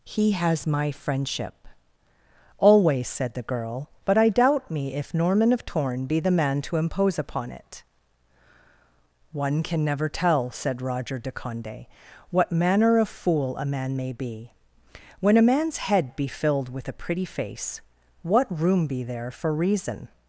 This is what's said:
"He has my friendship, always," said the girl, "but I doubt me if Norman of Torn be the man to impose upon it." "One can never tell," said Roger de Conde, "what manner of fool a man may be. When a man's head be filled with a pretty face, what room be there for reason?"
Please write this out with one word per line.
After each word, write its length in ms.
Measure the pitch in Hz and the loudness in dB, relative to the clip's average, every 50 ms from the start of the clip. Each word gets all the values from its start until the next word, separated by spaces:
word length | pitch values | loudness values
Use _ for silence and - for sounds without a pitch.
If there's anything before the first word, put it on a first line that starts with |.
| _ | _
"He 280 | - - - 214 214 | -6 -2 2 2 2
has 360 | 202 175 175 170 165 156 - | 2 2 0 0 0 0 0
my 240 | 156 147 147 147 147 | -2 0 0 -2 -4
friendship, 760 | 139 - - - 135 135 139 - - - 113 - _ _ _ - - _ _ _ _ _ _ _ _ _ _ _ _ _ _ _ _ | -4 -6 -4 -4 -2 -2 -2 -4 -6 -6 -8 -10 _ _ _ -20 -20 _ _ _ _ _ _ _ _ _ _ _ _ _ _ _ _
always," 500 | - 185 202 214 208 190 160 139 127 123 | 4 6 8 8 8 6 4 2 0 -2
said 280 | - - - 135 120 - | -6 -4 -4 -4 -4 -4
the 80 | 127 117 | -6 -4
girl, 440 | - 131 120 113 113 120 131 151 _ _ _ _ | -4 -4 -4 -4 -6 -6 -8 -10 _ _ _ _
"but 140 | - 196 | 2 4
I 120 | 220 220 226 | 6 6 6
doubt 420 | 196 240 240 269 294 269 - - | 6 6 4 4 4 2 -2 -4
me 240 | 160 147 139 139 - | -4 -4 -4 -4 -4
if 180 | 143 139 - | -6 -6 -2
Norman 400 | - 165 165 180 190 214 220 233 | -2 0 2 4 4 4 4 4
of 140 | 247 233 - | 2 0 -2
Torn 400 | - - 165 143 131 123 127 131 | -4 -2 -2 -2 0 -2 -4 -2
be 140 | 131 156 160 | 0 0 0
the 100 | 156 185 | 2 2
man 320 | 180 175 151 139 139 143 | 2 2 2 2 0 -2
to 160 | 139 - - 156 | -2 -2 -2 -2
impose 400 | 160 165 - 196 196 196 180 - | -2 -2 0 0 0 0 0 -2
upon 340 | 143 - - 135 120 123 | -6 -4 -6 -8 -6 -6
it." 320 | - 64 _ _ - - _ _ _ _ _ _ _ _ _ _ _ _ _ _ _ _ _ _ _ _ _ _ _ _ _ _ _ _ _ _ | -12 -16 _ _ -20 -20 _ _ _ _ _ _ _ _ _ _ _ _ _ _ _ _ _ _ _ _ _ _ _ _ _ _ _ _ _ _
"One 300 | 160 147 139 139 147 156 | -6 -4 -2 0 0 -2
can 220 | 160 - 175 156 151 | -2 -2 -2 -2 0
never 240 | 151 147 139 151 147 | 0 -2 -2 -4 -6
tell," 420 | - - 180 175 160 139 123 123 | -4 0 2 2 2 2 0 -4
said 300 | - - - 143 127 123 | -8 -4 -4 -4 -4 -2
Roger 380 | 127 131 123 127 123 - 135 123 | -4 -4 -4 -4 -4 -6 -8 -6
de 120 | 117 131 | -8 -8
Conde, 540 | - - - 123 117 117 110 110 113 117 120 - - - - - - - - - | -10 -8 -10 -8 -8 -8 -10 -10 -12 -14 -16 -20 -20 -20 -20 -20 -20 -20 -14 -2
"what 200 | 175 180 180 - | 2 2 2 2
manner 480 | 165 165 175 180 190 208 220 226 226 226 | 2 2 2 4 4 4 4 4 4 4
of 120 | 220 - | 2 0
fool 480 | - - - 180 165 151 135 127 131 - | -4 -4 0 0 2 2 0 -2 -4 -4
a 80 | 139 | -4
man 280 | 139 139 135 131 131 135 | -4 -2 -2 -2 -4 -4
may 200 | 131 131 131 127 | -4 -4 -6 -6
be. 400 | - 135 120 113 110 113 117 _ _ _ _ _ _ _ _ _ - - - - - | -6 -6 -8 -8 -10 -14 -18 _ _ _ _ _ _ _ _ _ -20 -20 -20 -10 0
When 160 | - 202 214 | 2 4 6
a 60 | 226 | 6
man's 340 | 226 233 254 294 320 320 - | 6 6 4 2 0 -2 -4
head 400 | - - - 208 190 143 123 - | -6 -2 0 0 0 0 -2 -6
be 120 | - 139 135 | -6 -6 -6
filled 420 | - - - 151 143 139 131 127 | -4 -2 0 0 0 0 -2 -4
with 180 | 123 135 - - | -8 -8 -8 -10
a 60 | - | -10
pretty 320 | - - - 175 180 185 | -10 -6 -6 -4 -4 -4
face, 560 | - - - 120 101 107 - - - - - - _ _ _ _ _ _ _ | -6 -6 -8 -8 -6 -8 -10 -10 -10 -10 -14 -18 _ _ _ _ _ _ _
what 380 | - 165 190 240 269 - 185 151 | -2 2 2 2 2 0 -2 0
room 260 | 160 175 196 185 165 | 2 2 2 2 0
be 160 | 135 135 127 | -2 -4 -6
there 280 | 120 120 123 117 117 123 | -6 -6 -6 -6 -8 -8
for 220 | - - - 160 | -10 -4 -4 -2
reason?" 560 | 151 151 170 190 208 190 - - 107 - - - _ _ _ | 0 0 0 0 0 0 -2 -6 -8 -8 -12 -16 _ _ _